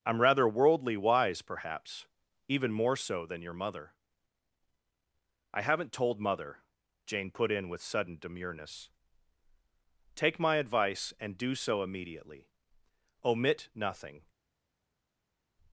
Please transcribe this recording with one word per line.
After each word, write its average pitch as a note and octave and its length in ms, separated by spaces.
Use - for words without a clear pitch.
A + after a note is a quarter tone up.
I'm A#2 160
rather C3 280
worldly B2+ 500
wise, G#2+ 460
perhaps, - 640
even C3 240
more A2+ 240
so F2+ 320
than E2+ 160
your E2+ 100
mother" F2 400
"I G2+ 80
haven't D3 320
told A#2+ 260
mother," E2+ 440
Jane G2 240
put A2 220
in G2 180
with E2+ 140
sudden F2+ 340
demureness. F2 720
"Take D#3 240
my D#3+ 160
advice A2 640
and G2+ 180
do B2 160
so A2 300
immediately. E2+ 680
Omit B2 520
nothing. E2+ 480